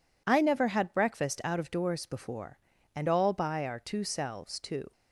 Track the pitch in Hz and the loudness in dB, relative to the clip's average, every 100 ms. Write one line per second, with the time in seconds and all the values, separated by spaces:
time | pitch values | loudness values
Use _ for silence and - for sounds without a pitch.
0 | _ _ - 277 302 269 247 208 190 - | _ _ 4 6 6 4 2 2 0 2
1 | 226 - 143 - 165 170 156 170 180 170 | 0 2 -2 -2 -2 -2 -2 -2 0 -2
2 | - 131 - 117 98 - _ _ _ 147 | -6 -8 -8 -8 -10 -14 _ _ _ -4
3 | 156 175 196 190 156 156 135 120 - 208 | 2 4 4 2 -2 -2 -4 -6 -6 -4
4 | 202 - 135 107 - - - 147 - _ | -4 -4 -4 -6 -10 -12 -6 -6 -8 _
5 | _ | _